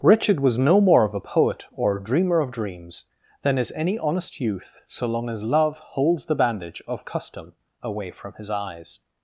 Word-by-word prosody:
Richard 210 -5 +6
was 130 -4 +3
no 160 +11 +6
more 190 - +7
of 105 -1 -1
a 100 - -4
poet - - 0
or 100 -1 0
dreamer 165 - +2
of 140 -5 -1
dreams 90 -8 -7 0.3
than 140 -1 +1
is 125 - +2
any 180 +8 -1
honest 170 +4 -1
youth 110 -8 -5
so - - -3
long 115 0 -2
as 110 -2 -5
love 155 +5 +2
holds 155 +3 0
the 155 -3 -1
bandage 95 -9 -1
of - - -6
custom - - -6 0.3
away 105 -3 -5
from 100 +3 -13
his 105 -1 -10
eyes. 100 -5 -6
120 Hz, 190 wpm, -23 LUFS, 105-155 Hz, 0.3 s, more